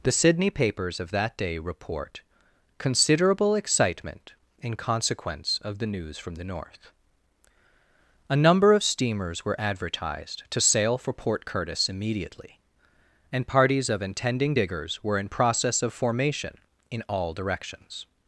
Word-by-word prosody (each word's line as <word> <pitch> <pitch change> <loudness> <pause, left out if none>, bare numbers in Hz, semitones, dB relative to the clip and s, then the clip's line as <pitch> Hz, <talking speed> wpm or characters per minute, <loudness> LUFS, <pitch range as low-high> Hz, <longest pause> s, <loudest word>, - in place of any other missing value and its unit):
The 130 - +2
Sydney 170 +8 +5
papers 95 - -2
of 90 -2 -8
that 105 +3 -2
day 85 -5 -4
report 85 +1 -9 0.6
"considerable 180 - +4
excitement 210 -1 0 0.2
in 115 -2 -7
consequence 115 0 -2
of 105 -1 -9
the 115 - -4
news 90 -8 -8
from 85 -2 -11
the 85 - -11
North." 90 -5 -12 1.4
A 140 - 0
number 175 +8 +7
of 210 - +4
steamers 100 - -1
were 105 - -3
advertised 95 -5 -5
to - - -2
sail 110 +3 +5
for 125 - -6
Port - - -4
Curtis - - -1
immediately, 100 -1 -8 0.7
and 125 -1 -2
parties 135 0 +3
of 105 -2 -2
intending 125 +9 -2
diggers 90 - -2
were 105 -2 0
in 100 - -6
process 120 +2 +2
of 120 -2 -2
formation 130 +5 -2 0.3
in 115 -2 -7
all 90 -5 -3
directions. 95 +2 -7
110 Hz, 140 wpm, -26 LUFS, 95-130 Hz, 1.4 s, number